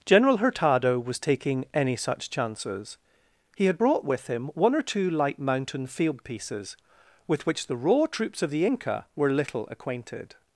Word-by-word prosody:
General 240 +6 +8
Hurtado 150 - +3
was 125 0 -5
taking 135 -2 0
any 135 -4 +2
such - - -4
chances. 105 -2 -5 0.6
He 195 - +2
had 185 -2 +3
brought 255 +7 +3
with 135 -1 -2
him 125 +3 -4
one 220 - +4
or 315 - +2
two 195 -8 -1
light 145 -4 0
mountain 135 0 -2
field 135 0 -2
pieces, 105 -4 -8 0.5
with - - -1
which - - -1
the - - -3
raw 245 - +4
troops 225 -3 -4
of 170 - 0
the 150 +3 +1
Inca 245 0 -1
were 145 -2 +2
little 145 +1 -1
acquainted. 125 -3 -9
140 Hz, 170 wpm, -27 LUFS, 125-190 Hz, 0.6 s, General